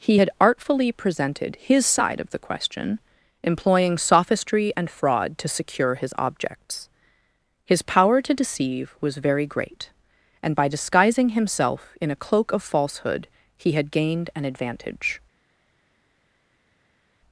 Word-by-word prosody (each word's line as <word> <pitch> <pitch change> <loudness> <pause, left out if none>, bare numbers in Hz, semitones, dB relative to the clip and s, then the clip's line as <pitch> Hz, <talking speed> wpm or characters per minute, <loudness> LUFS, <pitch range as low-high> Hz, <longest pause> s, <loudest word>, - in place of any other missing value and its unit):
He 220 -3 +4
had 195 -2 +6
artfully 245 +4 +4
presented 145 -10 -3
his 265 -1 +3
side - - +3
of - - -11
the - - -7
question, 225 -3 -4 0.4
employing 180 +1 +3
sophistry 210 +6 +3
and 175 -2 -2
fraud 160 - -1
to 160 - -4
secure 130 -5 -1
his 130 -1 -7
objects. - - -5 0.8
His 180 -3 +3
power 200 +8 +5
to 285 +3 0
deceive 140 - -3
was 145 -1 -3
very 145 0 +1
great, 150 - -7 0.5
and 155 -2 -2
by 145 -1 +2
disguising 190 - +4
himself 220 -4 -1
in 160 -4 -2
a - - -4
cloak 215 +9 0
of 200 -1 0
falsehood 145 -2 -3 0.3
he 175 - 0
had 150 -1 -1
gained 160 +2 -1
an 145 - -5
advantage. 130 -3 -5
175 Hz, 130 wpm, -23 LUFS, 145-215 Hz, 0.8 s, had